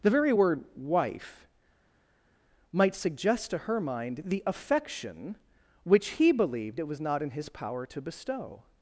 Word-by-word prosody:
The 210 - +6
very 285 +2 +5
word 185 - +4
"wife" 160 +4 -2 1.2
might 190 +2 +5
suggest 200 - 0
to 175 - -2
her 225 +6 -2
mind 125 - -5
the 195 +1 -2
affection 285 0 -3 0.5
which 200 +3 +6
he 325 +1 +6
believed 120 - -1
it 160 -2 -4
was 150 0 -7
not 145 -1 -1
in 150 - -4
his 150 +2 -8
power 125 -2 -7
to 145 - -10
bestow. 215 - -8
180 Hz, 150 wpm, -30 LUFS, 145-215 Hz, 1.2 s, The